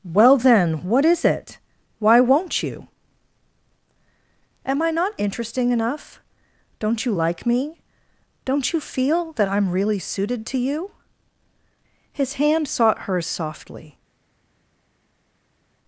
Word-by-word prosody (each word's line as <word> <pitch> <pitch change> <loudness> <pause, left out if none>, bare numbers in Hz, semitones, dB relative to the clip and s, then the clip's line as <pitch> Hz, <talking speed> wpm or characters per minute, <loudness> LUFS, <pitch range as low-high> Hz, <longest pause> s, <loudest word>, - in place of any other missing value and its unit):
"Well, 215 +10 +6
then, 190 - +3
what 250 +10 +2
is 340 +1 +3
it? - - -1 0.4
Why 225 +2 +6
won't 275 +8 +2
you? - - -7 1.8
Am 275 +3 -1
I 330 - +2
not 345 +6 -1
interesting 230 +4 -2
enough? 240 +4 -3 0.6
Don't 220 +2 -1
you 240 - 0
like 170 -1 -2
me? 255 +6 0 0.7
Don't 270 0 0
you 330 - 0
feel 320 +4 -2
that 210 -8 +1
I'm 200 -1 0
really 200 +3 0
suited 215 +5 -4
to 265 - -3
you?" 295 +10 -3 1.2
His 275 -2 -3
hand 300 +1 +1
sought 225 -2 +1
hers 180 -3 -2
softly. 155 -2 -8
245 Hz, 115 wpm, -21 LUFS, 205-285 Hz, 1.8 s, Well